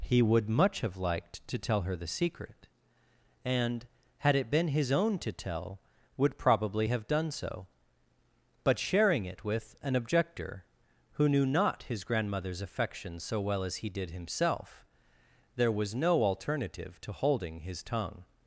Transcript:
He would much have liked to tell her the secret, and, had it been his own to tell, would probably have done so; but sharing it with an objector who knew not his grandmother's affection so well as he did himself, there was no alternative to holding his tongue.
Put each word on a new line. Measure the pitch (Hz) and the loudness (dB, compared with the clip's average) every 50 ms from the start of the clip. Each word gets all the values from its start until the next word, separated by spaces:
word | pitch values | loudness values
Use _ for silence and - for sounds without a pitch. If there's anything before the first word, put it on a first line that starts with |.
He | - - 127 123 | 2 4 4 4
would | 117 107 113 117 107 107 | 6 6 4 4 4 2
much | 110 131 175 208 - - | 2 2 2 2 0 -2
have | - 101 92 | -6 -6 -4
liked | 95 92 87 85 87 - _ - - - | -2 -2 -2 -2 -2 -4 _ -18 -18 -8
to | - - | -6 -6
tell | 113 - - 113 104 | -6 -2 0 0 0
her | 85 92 92 | 0 -2 -4
the | 82 87 | -4 -6
secret, | 82 - - 175 170 - - - - - _ - _ _ _ _ _ _ _ _ _ _ _ _ _ _ _ _ | -8 -4 -2 -2 -4 -4 -8 -14 -14 -14 _ -20 _ _ _ _ _ _ _ _ _ _ _ _ _ _ _ _
and, | 127 127 123 120 120 120 117 - - _ _ _ _ _ _ | -2 0 0 0 -2 -2 -6 -8 -14 _ _ _ _ _ _
had | - 143 135 | 2 2 2
it | 139 123 113 | 2 0 0
been | 135 160 175 165 | 0 0 0 0
his | 135 156 143 123 | 0 0 0 2
own | 135 156 202 226 208 170 | 2 2 2 0 -2 -2
to | - 117 | -4 -6
tell, | - - - 95 85 82 87 90 98 - _ _ _ _ _ _ _ | -6 -6 -8 -6 -6 -6 -6 -8 -12 -14 _ _ _ _ _ _ _
would | - 135 143 - | 0 0 0 0
probably | - - 135 117 98 107 101 98 107 110 110 | 2 4 4 4 4 4 -2 0 0 0 0
have | 123 117 107 - | 0 -2 -2 -2
done | 147 156 160 160 | -2 -2 -2 -2
so; | 143 - - - - - 92 _ _ _ _ _ _ _ _ _ _ _ _ _ _ _ _ _ _ _ _ | -6 -6 -6 -8 -8 -8 -12 _ _ _ _ _ _ _ _ _ _ _ _ _ _ _ _ _ _ _ _
but | 139 123 | 2 2
sharing | - - - - 202 220 202 170 120 95 | 2 0 2 4 4 6 6 4 2 0
it | 90 90 - - | -6 -8 -6 -2
with | 104 107 113 - - - _ | -2 -2 -2 -2 -8 -20 _
an | - 139 127 | -4 0 0
objector | 127 117 117 - 170 170 - _ - 80 85 - 95 - _ _ _ _ _ _ _ _ _ _ | 0 0 2 2 2 2 0 _ -8 -8 -8 -8 -12 -16 _ _ _ _ _ _ _ _ _ _
who | - 147 147 | 2 4 4
knew | 143 143 139 | 6 4 4
not | 131 135 160 202 180 123 - - | 4 4 2 2 2 0 -4 -6
his | - 120 104 - | -6 -6 -6 -2
grandmother's | - 117 110 107 101 101 98 87 92 90 87 | 0 0 0 2 0 -2 -2 -2 -4 -4 -6
affection | 98 92 - - 117 - - - - 95 85 85 | -6 -6 -2 -2 -2 -2 -4 -10 -10 -8 -8 -8
so | - - 120 107 | -6 -4 -2 -2
well | 98 101 101 98 95 | 0 0 0 0 -2
as | 92 90 | -4 -4
he | - - 104 | -6 -8 -6
did | 90 98 95 82 | -4 -4 -6 -4
himself, | 82 90 87 87 - - 170 170 117 - - - - - - _ _ _ _ _ _ _ _ _ _ _ _ _ _ | -6 -8 -8 -8 -2 0 0 0 0 -2 -6 -14 -18 -20 -20 _ _ _ _ _ _ _ _ _ _ _ _ _ _
there | 123 120 117 | 2 2 2
was | 107 104 104 98 107 | 4 2 0 -2 0
no | 123 156 175 175 147 | 0 2 4 4 4
alternative | 113 98 95 - - - 151 151 110 87 - - 82 85 87 - | 4 4 2 0 -2 -4 -2 -2 -2 -4 -6 -8 -10 -10 -10 -12
to | - - | -10 -10
holding | 101 - - 147 143 107 92 82 80 82 | -6 0 2 2 2 2 -2 -6 -8 -8
his | 76 90 92 - | -8 -8 -8 -8
tongue. | - - 117 113 101 85 85 90 90 _ _ _ _ | -6 -4 -4 -2 -2 -4 -6 -12 -20 _ _ _ _